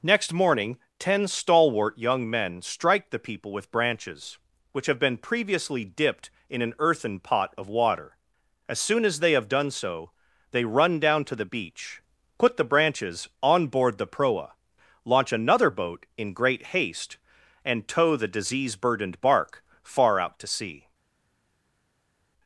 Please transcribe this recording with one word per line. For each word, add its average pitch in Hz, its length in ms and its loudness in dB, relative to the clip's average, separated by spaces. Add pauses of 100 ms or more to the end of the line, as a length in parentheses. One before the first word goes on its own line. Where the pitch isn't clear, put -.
Next 185 300 2
morning 131 440 2 (200)
ten 202 300 0
stalwart 143 680 4
young 120 320 0
men 101 360 -4
strike - 480 0
the 123 80 -6
people 101 340 -10
with 101 180 -8
branches, 113 680 -4 (320)
which - 160 -4
have 143 100 2
been 127 200 0
previously 190 680 -4
dipped 127 460 -2 (180)
in 123 140 -4
an 117 160 -4
earthen 139 400 -2
pot 104 360 0
of 98 140 -12
water. 104 480 -2 (500)
As 127 120 -6
soon 226 260 0
as 170 140 -2
they 165 140 4
have 120 140 0
done 139 220 -2
so, 85 400 -8 (400)
they 120 160 -2
run 151 340 2
down 151 260 2
to - 100 -8
the 110 100 -6
beach, - 560 -12 (380)
put 240 180 4
the 160 60 0
branches 139 640 0 (140)
on 160 240 4
board 123 320 0
the 101 80 -2
proa, 110 460 -2 (520)
launch 127 260 2
another 156 380 4
boat 87 380 -6 (100)
in 104 160 -8
great 123 340 -2
haste, - 500 -6 (460)
and 117 240 -4
tow 165 280 2
the 110 120 -4
disease 113 480 -6
burdened 104 460 -4
bark 127 460 2 (180)
far 110 380 4
out - 180 -6
to - 80 -14
sea. 87 420 -10 (1600)